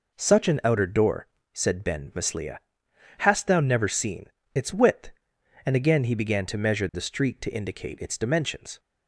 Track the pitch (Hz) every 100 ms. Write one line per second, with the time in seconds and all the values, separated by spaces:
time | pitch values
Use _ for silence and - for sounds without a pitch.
0 | _ - - 208 - 151 117 110 92 107
1 | 107 - - _ _ - 107 90 95 76
2 | 69 90 - 82 76 - _ _ _ _
3 | - - 202 202 - 180 135 120 104 -
4 | 110 85 - _ _ 139 - 190 233 -
5 | - - _ _ _ _ - 131 143 156
6 | 120 110 110 101 92 104 110 101 95 87
7 | - - 135 - - 110 98 - - -
8 | 90 - 110 165 143 - - - _ _